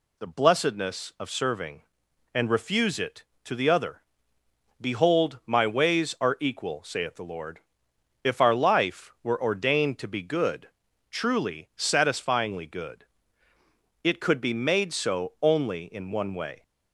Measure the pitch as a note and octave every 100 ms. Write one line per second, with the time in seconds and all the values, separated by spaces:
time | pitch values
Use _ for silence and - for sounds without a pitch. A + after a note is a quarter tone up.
0 | _ _ G2 E2 D3 F3 D3+ G#2 F#2+ -
1 | - _ G2 - C3 G#2+ D#2+ D2 _ _
2 | _ _ _ B2+ A#2 A2+ - G#3 A3+ C3
3 | F2 - _ _ - B2 C3+ E3+ F#2+ -
4 | _ _ _ _ _ _ _ _ B2 A#2
5 | E3+ E3 D#3+ C3 - A#2 A2 A2+ E3 E3+
6 | D#3 - B2+ B2+ C#3+ - F2+ D2+ - G2
7 | E2+ - F2 E2 D#2+ E2 _ _ _ _
8 | _ _ C3 B2+ B2 A#2 D#3+ G3+ F#2+ -
9 | - _ A#2 A#2+ A#2+ G2 B2 D3 D3 B2
10 | A2 G2+ F2+ D#3+ C3+ D2+ - _ _ _
11 | _ - A#3+ B3 A2+ D#2 - - - D3
12 | D3 B2 - B2 A2 F#2 D#2+ F2+ D#2 A#1
13 | _ _ _ _ _ _ _ _ _ _
14 | E3+ E3+ - C#3+ B2 A#2 C3+ F#3+ G3 -
15 | A2+ F#2 F2+ _ D#3 D#3 B2+ E2+ E2+ G#2
16 | F#2+ G#2+ G2 F#2 D2+ C2 _ _ _